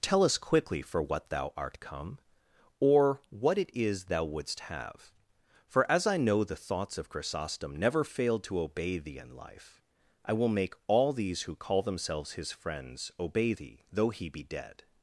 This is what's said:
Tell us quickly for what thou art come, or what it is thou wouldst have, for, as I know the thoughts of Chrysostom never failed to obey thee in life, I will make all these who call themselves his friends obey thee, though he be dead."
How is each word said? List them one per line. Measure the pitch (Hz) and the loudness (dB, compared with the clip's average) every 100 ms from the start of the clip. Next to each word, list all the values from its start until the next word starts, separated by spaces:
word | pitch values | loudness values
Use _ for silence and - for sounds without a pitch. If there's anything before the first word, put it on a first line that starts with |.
Tell | - 190 | 4 4
us | 175 - | 4 2
quickly | - 160 - 78 | 2 2 2 -6
for | - 85 | -2 -2
what | 71 76 - | 0 -4 -2
thou | 71 69 | -4 -4
art | - 67 - | -6 -8 -8
come, | - 69 80 139 _ _ _ _ _ _ | -12 -10 -10 -12 _ _ _ _ _ _
or | 139 143 139 139 _ | 6 8 6 2 _
what | 101 135 190 | 0 0 2
it | 180 | -2
is | 123 110 98 | 0 0 0
thou | 90 82 | -2 -2
wouldst | 80 76 71 - | 0 -4 -6 -10
have, | - 78 - - - _ _ _ _ _ _ | -8 -8 -8 -12 -20 _ _ _ _ _ _
for, | 131 131 | 0 4
as | 170 208 | 4 4
I | 190 | 2
know | 117 104 | 4 4
the | 104 | 2
thoughts | 80 - 92 98 - | -4 -2 -2 -2 -6
of | 78 | -6
Chrysostom | 76 - 78 76 - 69 | -6 -4 -4 -6 -6 -8
never | 73 107 156 | 0 2 2
failed | 143 - 120 113 | -2 0 0 0
to | - 92 | -2 -2
obey | 78 - 85 90 | -2 -2 -4 -4
thee | 73 65 | -6 -12
in | 62 | -14
life, | 64 - 50 - _ _ _ _ _ | -16 -16 -18 -20 _ _ _ _ _
I | - | -2
will | 110 117 | 2 4
make | 104 95 - - | 2 0 -2 2
all | 110 139 | 4 4
these | 131 98 87 | 0 -2 -4
who | - | -6
call | 78 - 98 | -10 0 0
themselves | 101 92 - 78 73 | 2 -4 -4 -6 -6
his | - 78 | -10 -10
friends | - - 76 64 65 - - | -8 -8 -8 -10 -12 -14 -6
obey | 87 110 117 | -2 0 0
thee, | 107 69 - _ | -2 -8 -18 _
though | 104 113 | 0 0
he | - 85 | 0 -10
be | 76 | -10
dead." | 67 73 50 - _ _ | -10 -10 -10 -20 _ _